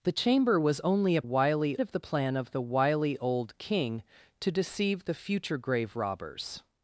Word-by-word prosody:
The 180 - +2
chamber 245 -2 +4
was 150 -2 +2
only 185 +1 +3
a 160 - +3
wily 140 +4 +2
of 260 - -1
the 185 - -2
plan 135 -7 -2
of 130 -2 -4
the 135 - -3
wily 135 +3 +2
old 125 -3 -2
King 125 - -2 0.4
to 190 - 0
deceive 195 +1 -1
the 170 - -2
future 200 -3 -3
grave 120 -4 -2
robbers. 100 -4 -6
150 Hz, 175 wpm, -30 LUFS, 125-185 Hz, 0.4 s, chamber